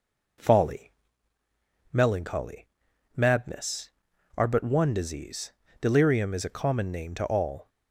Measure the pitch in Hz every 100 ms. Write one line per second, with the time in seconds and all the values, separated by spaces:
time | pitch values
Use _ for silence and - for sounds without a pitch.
0 | _ _ _ _ - 104 78 - - _
1 | _ _ _ _ _ _ _ _ _ 123
2 | 123 95 85 85 64 - _ _ _ _
3 | _ - 123 123 - - - - - _
4 | _ _ _ - 120 120 120 139 156 101
5 | 82 73 - - - _ _ _ 120 127
6 | 156 123 101 92 87 - 139 127 95 87
7 | 82 87 - 107 80 69 - _ _